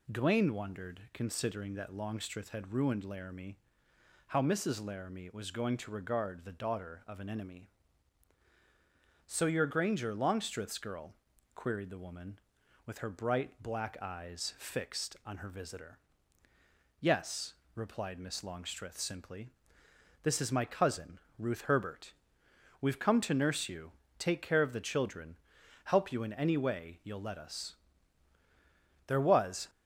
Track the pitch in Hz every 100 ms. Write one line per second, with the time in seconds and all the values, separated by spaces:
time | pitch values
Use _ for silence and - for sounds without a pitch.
0 | - 113 139 220 185 104 101 95 92 90
1 | 101 - 117 - 117 101 101 98 95 95
2 | 107 107 - 107 98 110 95 120 139 107
3 | 98 98 92 92 92 98 _ _ _ _
4 | _ - _ 143 135 202 - 107 104 98
5 | 92 92 90 104 98 101 120 123 - 104
6 | 90 117 101 90 90 87 113 113 87 82
7 | - 101 98 110 95 90 95 _ _ _
8 | _ _ _ _ _ _ _ _ _ _
9 | _ _ - - 160 160 151 160 185 196
10 | 117 104 143 220 - - 101 - 110 90
11 | 78 - _ _ _ - 123 107 98 95
12 | 90 87 90 101 _ _ _ _ - -
13 | 113 87 113 127 139 - 113 113 110 -
14 | 95 87 87 85 - - - 123 92 -
15 | - - 110 101 101 92 87 92 82 -
16 | _ _ _ _ _ _ _ _ _ _
17 | 160 127 - - - - _ - 107 -
18 | 98 87 90 - 98 87 87 - 90 -
19 | - 92 - 92 123 _ _ _ - -
20 | - _ 156 - 120 127 120 - 170 -
21 | 82 87 _ - 113 117 - 139 92 76
22 | - _ _ _ _ _ - _ 135 131
23 | - 233 - 139 147 147 - 85 80 -
24 | _ _ - 170 - 156 143 117 - 147
25 | 117 87 80 87 _ - - - - 190
26 | 190 120 110 107 156 156 131 95 82 85
27 | 104 101 107 90 78 - - - _ _
28 | _ _ _ _ _ _ _ _ _ _
29 | - 135 147 170 95 95 - _